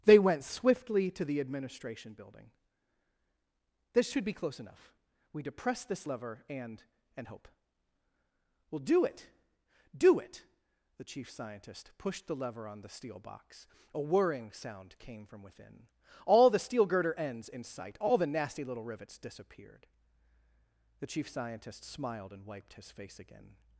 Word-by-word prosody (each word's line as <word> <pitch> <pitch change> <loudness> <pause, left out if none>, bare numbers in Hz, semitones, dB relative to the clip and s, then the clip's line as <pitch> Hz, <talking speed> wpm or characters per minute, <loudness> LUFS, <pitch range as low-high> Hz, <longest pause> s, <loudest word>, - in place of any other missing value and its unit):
They 215 0 +13
went 185 -8 +4
swiftly 230 - +2
to 185 -1 -5
the 145 -1 -2
Administration 130 -5 -8
Building. 105 -2 -22 1.4
"This 245 0 +4
should 275 -7 -2
be 215 - -2
close 150 -6 -7
enough. - - -19 0.4
We 150 - -9
depress 245 - -4
this 190 -7 -7
lever 125 -5 -8
and 120 -6 -11 0.3
and - - -12
hope." - - -18 1.2
"Well, 155 - -6
do 335 - +4
it - - -5 0.7
do 360 -2 +7
it!" - - -16 0.5
The - - -15
Chief 135 -4 -11
Scientist 105 -3 -14
pushed 195 -2 -7
the 160 - -5
lever 120 -4 -8
on 105 0 -14
the 105 - -18
steel - - -14
box. - - -18 0.3
A 150 - -5
whirring 150 - +1
sound 95 -3 -14
came 110 -5 -16
from 105 -1 -20
within. 100 -1 -23 0.4
All 230 +7 +10
the 205 - +2
steel 240 -4 +3
girder 180 -3 +1
ends 130 -9 -7
in 125 -2 -12
sight 100 -1 -13
all 225 +4 +4
the 175 - +1
nasty 150 -1 -3
little 120 -3 -8
rivets 115 -2 -12
disappeared. - - -18 1.1
The - - -9
Chief 155 -2 -5
Scientist 115 -4 -10
smiled 115 -8 -9
and 100 0 -18
wiped 100 -2 -15
his - - -18
face - - -16
again. - - -22
140 Hz, 155 wpm, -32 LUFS, -, 1.4 s, They